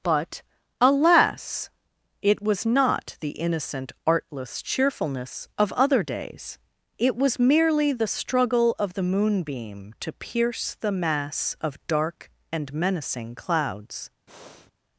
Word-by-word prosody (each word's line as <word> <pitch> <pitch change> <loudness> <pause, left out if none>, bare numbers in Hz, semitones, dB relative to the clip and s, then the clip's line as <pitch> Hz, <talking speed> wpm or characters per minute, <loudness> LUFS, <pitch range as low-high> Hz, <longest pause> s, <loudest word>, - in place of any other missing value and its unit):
But, - - 0 0.4
alas! 280 +7 +5 0.5
it 205 0 +3
was 210 0 0
not 255 +3 +2
the 150 -2 -4
innocent, 155 -6 -4 0.2
artless 150 -5 -1
cheerfulness 145 - -2
of 210 -2 +2
other 270 +1 +4
days: - - -8 0.4
it 255 0 +1
was 270 -1 +2
merely 300 +3 +4
the 230 -5 -1
struggle 240 +1 +2
of 200 -3 -2
the 190 - -3
moonbeam 150 - -2
to 160 - -6
pierce 235 0 -2
the 210 -2 -1
mass 155 -5 -1
of 155 -3 -6
dark 155 +1 -2 0.2
and 150 -4 -5
menacing 150 -8 -3
clouds! 140 - -3
185 Hz, 115 wpm, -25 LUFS, 150-245 Hz, 0.5 s, alas